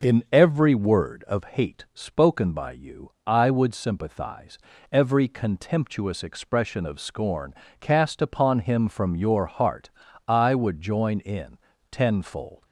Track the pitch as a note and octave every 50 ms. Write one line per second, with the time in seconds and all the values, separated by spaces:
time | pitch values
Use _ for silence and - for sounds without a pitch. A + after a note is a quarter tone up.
0 | - B2 A#2 A#2 A#2+ _ - C#3+ F3 E3+ D3 C#3+ D#3 D3+ C3+ A2 G2+ G#2+ A2 F#2+
1 | D2+ C2 - - - - G2 G2+ - - - - A#2+ - - - - _ _ -
2 | - - _ - D#3 E3+ - - G#2 F2+ D#2 D2 C#2 B1+ B1 B1+ C2+ C2 - -
3 | - - _ _ _ - A2+ A#2+ A#2+ C3 C3+ B2+ B2+ B2 A2 - - A#2+ G#2 -
4 | D#2+ D#2 _ - B2+ A2+ - - - - - - _ - - - - _ - C3+
5 | C#3+ B2 C#3 C#3 C#3 A#2+ - - - G#2+ G2 - - - - E3 C3+ - - -
6 | G2+ G2 F2 - - E2 - - - _ - A#2+ A2 - - G#2 E2+ D2+ D2 -
7 | - - _ - G#2+ G2+ F2 D#2 C#2+ C#2+ - - - - _ _ - - D3 D#3
8 | D#3 D3+ - - D#3 C#3 - - C#3 C3 C3 B2 - B2+ A#2+ A#2 A#2 G#2 - -
9 | G2+ F#2 F2 E2 G2 A2 A2 G#2 F#2 D#2 - - B2 G2 A#1+ - - - _ _
10 | - - - - _ - A2+ A#2 A#2 B2+ C3+ B2+ A#2+ G#2 F2 D#2 E2+ G2+ G#2+ G#2+
11 | A2+ A2 G#2+ G2+ - G2 G#2 F#2+ D2 - - _ _ _ _ _ _ _ - -
12 | C3 A#2 G#2+ G2 F2 - - D#2+ A1+ - - _ _ _